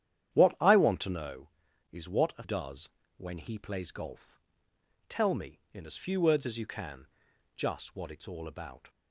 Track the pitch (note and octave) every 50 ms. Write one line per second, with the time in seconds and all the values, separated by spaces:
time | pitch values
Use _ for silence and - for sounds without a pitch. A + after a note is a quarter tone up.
0 | _ _ _ _ _ _ _ C#3 F3+ G3 - _ - F#3 G#3+ G3+ E3 A#2 F#2+ F2
1 | - G2 F#2 E2 D2+ C#2+ C2+ C2 C#2 _ _ _ _ _ _ _ _ _ - F2
2 | E2 F2+ F#2 A#2 D3+ E3 - - A#2 - G#2+ F2+ D#2 C#2 C#2 C#2 - - _ _
3 | _ _ _ _ F#2 F2+ F2 E2+ - - A2+ G#2 - - G2+ F#2+ F#2 F2 - -
4 | E2+ C#2+ C2 - - - - _ _ _ _ _ _ _ _ _ _ _ _ _
5 | _ _ - - A3 G3 E3+ G#2 D#2 C#2 C#2 _ _ _ - G2+ D#2+ - - -
6 | - F#3 F#3+ F#3+ E3+ D#3+ D#3 C#3+ - B2+ A2 A#2 G#2+ - - - F#2 D2+ C#2 C2
7 | C2+ _ _ _ _ _ _ _ _ _ _ - - A#2+ E2 - - - _ F#2+
8 | F2 D#2 D#2 - - G#2 F#2 E2 E2 D#2+ D2+ F2 E2 C#2+ B1+ B1+ - - _ _
9 | _ _